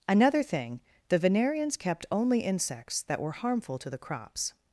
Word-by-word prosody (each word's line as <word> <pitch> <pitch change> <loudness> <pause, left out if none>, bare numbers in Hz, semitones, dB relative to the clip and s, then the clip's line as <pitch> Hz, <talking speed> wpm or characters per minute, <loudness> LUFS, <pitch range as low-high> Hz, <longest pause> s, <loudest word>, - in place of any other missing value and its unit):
Another 265 +9 +6
thing: 125 - -5 0.3
the 180 - +5
Venerians 265 - +2
kept 170 -3 -4
only 235 +3 +3
insects 165 - -2
that 150 - -3
were 155 +1 -4
harmful 230 - -3
to 135 - -10
the 135 - -8
crops. - - -5
190 Hz, 165 wpm, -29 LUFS, 150-245 Hz, 0.3 s, Another